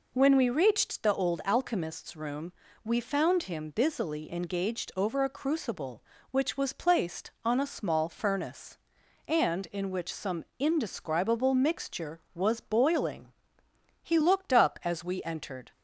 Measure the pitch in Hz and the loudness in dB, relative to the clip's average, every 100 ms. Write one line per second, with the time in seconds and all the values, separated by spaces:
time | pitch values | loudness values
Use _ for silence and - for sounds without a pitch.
0 | _ 247 269 269 247 254 403 415 - - | _ 2 6 6 4 4 4 4 -2 0
1 | 214 196 175 170 - 226 - 202 160 - | 0 2 0 0 0 0 0 -2 -4 -6
2 | - 160 151 147 170 _ - - 214 233 | -14 -8 -6 -6 -8 _ -20 -14 -2 -2
3 | - 285 320 370 - 160 156 175 302 - | 0 0 2 2 0 -6 -4 0 0 0
4 | 170 151 156 175 175 175 190 233 - - | -4 -4 -4 -4 -2 -2 -2 -4 -8 -2
5 | 208 269 269 - 269 320 - 175 135 120 | -2 0 -2 -2 -4 -2 -4 -6 -8 -10
6 | _ - _ 262 269 - 277 - 349 349 | _ -20 _ -2 -2 -2 -4 0 2 2
7 | 175 - - _ 226 247 277 - 190 156 | 0 -6 -16 _ -2 0 -2 -4 -2 0
8 | 160 - 208 196 139 - - - _ _ | -2 -2 -2 -2 -4 -10 -20 -20 _ _
9 | _ _ - 330 202 170 196 202 196 185 | _ _ -2 0 2 0 -4 -4 -2 -4
10 | 170 - 202 170 - _ 294 330 220 - | -4 -6 -4 -4 -6 _ 0 0 -2 -6
11 | - 160 196 226 262 262 277 330 - - | -2 0 2 2 2 4 2 0 -8 -8
12 | 156 165 _ 165 196 226 _ 220 285 339 | -8 -10 _ -2 0 0 _ 2 4 2
13 | 165 131 123 _ _ _ _ _ _ _ | -2 -6 -18 _ _ _ _ _ _ _
14 | - 330 311 381 - 247 156 - 175 170 | 0 2 4 2 4 4 4 2 -4 -4
15 | 175 185 165 160 - 131 120 _ | -4 -4 -4 -6 -8 -12 -14 _